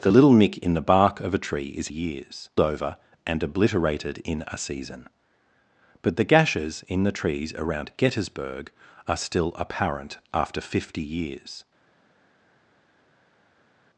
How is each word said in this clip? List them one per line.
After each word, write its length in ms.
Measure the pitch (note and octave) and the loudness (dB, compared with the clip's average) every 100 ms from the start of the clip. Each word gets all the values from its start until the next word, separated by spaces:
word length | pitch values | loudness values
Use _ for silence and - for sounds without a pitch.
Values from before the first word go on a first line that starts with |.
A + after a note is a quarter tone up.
The 100 | G2 | 8
little 220 | A2 D3 | 8 10
nick 260 | A#2 G2 - | 8 6 2
in 160 | F2 | -2
the 80 | E2 | -2
bark 380 | D2+ F#2+ G2 - | 4 6 6 2
of 140 | F#2+ | -4
a 40 | F#2+ | -4
tree 360 | - D2 C#2 - | -2 -6 -6 -8
is 140 | - | -8
years 640 | D#2 E2+ C#2 - - - - | -6 -6 -6 -12 -18 -4 2
over 380 | D#2 D2 D2 - _ _ | 2 0 -6 -8 _ _
and 160 | - D#2+ | -6 -4
obliterated 800 | D#2+ F2 G#2+ F#2 E2 D2+ D2 C#2+ | -2 0 2 2 -2 -2 -6 -8
in 180 | - D#2 - | -6 -6 -6
a 80 | - | -10
season, 500 | - C2+ C2+ - - _ _ _ _ _ _ _ _ _ | -8 -8 -10 -14 -18 _ _ _ _ _ _ _ _ _
but 140 | G#2+ F2 | -2 0
the 60 | |
gashes 580 | G#2+ D#3 D#3+ F2+ D#2 - - | 4 4 4 -2 -6 -8 -4
in 160 | F#2 | 0
the 80 | G2 | 0
trees 420 | G2 F2+ D2 D#2 | 0 -2 -2 -6
around 360 | D#2 D#2+ D#2 - - | -6 -4 -4 -8 0
Gettysburg 760 | B2+ A#2 F2+ - C2+ C2 - _ - - - | 0 0 -6 -8 -8 -10 -14 _ -20 -14 -6
are 100 | F2 | -6
still 360 | - F#2 E2 | -2 0 0
apparent 600 | - F2+ - F#2+ C#2+ C#2+ - _ | -4 -8 -2 -2 -4 -10 -18 _
after 280 | E2 C#2+ E2 | -4 -4 -6
fifty 400 | - G2+ - - | -4 -6 -4 -10
years. 640 | D2+ E2 D#2 C#2 - - _ _ _ _ _ _ _ _ _ _ _ _ _ _ _ _ _ _ _ _ _ _ _ | -6 -6 -6 -10 -16 -20 _ _ _ _ _ _ _ _ _ _ _ _ _ _ _ _ _ _ _ _ _ _ _